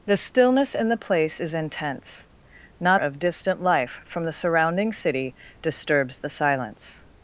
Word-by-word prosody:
The 205 -1 +3
stillness 255 +5 +4
in 225 - -1
the 230 - +1
place 160 -8 0
is 165 -2 -3
intense. 150 -3 -4 0.5
Not 185 +3 +4
of 145 -7 -2
distant 175 +2 0
life 150 -10 0
from 170 -1 -7
the 165 - -4
surrounding 170 +6 +1
city 130 - 0 0.3
disturbs 145 -4 0
the 145 - -7
silence. 135 -8 -1
165 Hz, 150 wpm, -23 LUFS, 145-190 Hz, 0.5 s, stillness